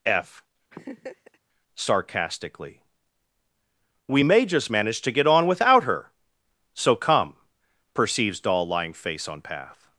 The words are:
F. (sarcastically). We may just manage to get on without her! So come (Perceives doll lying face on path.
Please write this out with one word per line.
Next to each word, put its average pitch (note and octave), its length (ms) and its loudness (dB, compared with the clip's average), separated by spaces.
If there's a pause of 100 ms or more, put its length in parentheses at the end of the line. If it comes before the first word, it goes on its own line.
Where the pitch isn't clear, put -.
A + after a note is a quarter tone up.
F. G2 380 -2 (1300)
(sarcastically). F2 1080 -4 (1300)
We C#3 160 4
may G3 240 6
just E3+ 260 -2
manage A2 340 -2
to C3 80 -2
get C#3 160 2
on E3 180 4
without F#3 380 4
her! G#2+ 280 -6 (640)
So - 220 2
come A2 400 0 (580)
(Perceives G#2+ 460 -2
doll F2+ 280 -2
lying E2+ 260 -4
face - 340 -8
on D2+ 160 -14
path. - 460 -14 (100)